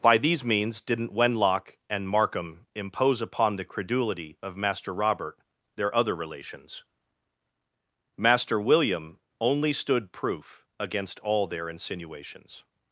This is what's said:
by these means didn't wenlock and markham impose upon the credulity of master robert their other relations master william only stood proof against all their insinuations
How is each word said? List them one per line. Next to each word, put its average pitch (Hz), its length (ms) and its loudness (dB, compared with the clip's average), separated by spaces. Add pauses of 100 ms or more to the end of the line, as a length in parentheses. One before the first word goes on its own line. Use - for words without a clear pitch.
by 117 160 8
these 143 260 0
means 110 380 0
didn't 113 320 -2
wenlock 107 640 2 (100)
and 98 220 -4
markham 95 640 0
impose 107 480 0
upon 107 340 0
the 92 100 -6
credulity 95 760 -4
of 95 140 -10
master 98 380 -2
robert 95 440 -2 (380)
their 104 200 -2
other 113 200 2
relations 73 680 -12 (1300)
master 117 440 2
william 104 580 2 (240)
only 143 320 2
stood 120 380 0
proof - 540 -6 (140)
against 98 420 -6
all 107 260 0
their 82 200 -6
insinuations 82 960 -12 (280)